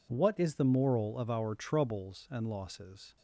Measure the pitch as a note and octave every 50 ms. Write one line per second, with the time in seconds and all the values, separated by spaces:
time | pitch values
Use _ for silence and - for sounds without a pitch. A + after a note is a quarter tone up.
0 | _ - A#2+ B2 F3 G#3+ G#3 - F3 D#3+ C#3+ - C#3+ C3 C3 C3 C3 C#3 B2+ A#2
1 | G#2+ G#2 A2+ B2+ A#2+ A2 A#2 A2+ A2 A2 G#2+ - - - - D#3 D3 A#2+ A2 G2+
2 | F#2+ F#2+ F#2 - - _ C3 A#2 A2+ A2+ G#2 G2 F#2+ F2+ - - G2+ F#2 F#2+ G2+
3 | - - _ _